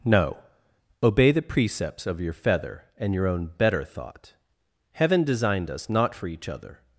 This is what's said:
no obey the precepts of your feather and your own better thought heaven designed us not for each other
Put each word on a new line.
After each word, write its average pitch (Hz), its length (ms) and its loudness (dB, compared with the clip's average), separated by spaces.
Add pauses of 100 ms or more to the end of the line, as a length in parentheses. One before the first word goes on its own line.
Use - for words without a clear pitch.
no 98 340 4 (640)
obey 123 280 6
the 151 120 2
precepts - 640 -4
of 87 140 -4
your 82 120 -4
feather - 540 -4 (100)
and 101 180 -2
your 95 120 0
own 87 320 -2
better 101 260 2
thought - 500 -16 (580)
heaven 165 320 2
designed 107 460 0
us 69 200 -10
not 113 240 0
for - 120 -10
each 82 220 -8
other 52 320 -12 (180)